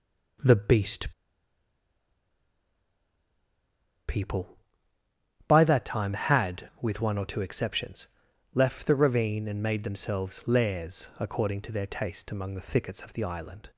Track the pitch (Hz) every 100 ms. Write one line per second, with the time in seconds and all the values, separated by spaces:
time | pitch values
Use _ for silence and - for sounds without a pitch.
0 | _ _ _ _ 127 110 - 113 101 -
1 | - - _ _ _ _ _ _ _ _
2 | _ _ _ _ _ _ _ _ _ _
3 | _ _ _ _ _ _ _ _ _ _
4 | - 107 95 98 90 - _ _ _ _
5 | _ _ _ _ - 151 160 135 - 110
6 | 101 101 - 139 95 90 - _ 120 101
7 | 110 101 95 - 95 - 107 - - -
8 | - _ _ _ _ 127 131 - - 135
9 | 143 120 110 107 107 104 110 110 104 101
10 | - 101 95 - - 123 113 92 85 -
11 | - - 104 - 104 98 - 107 98 -
12 | 101 - - 101 95 95 - 123 - 98
13 | - - 98 87 82 98 -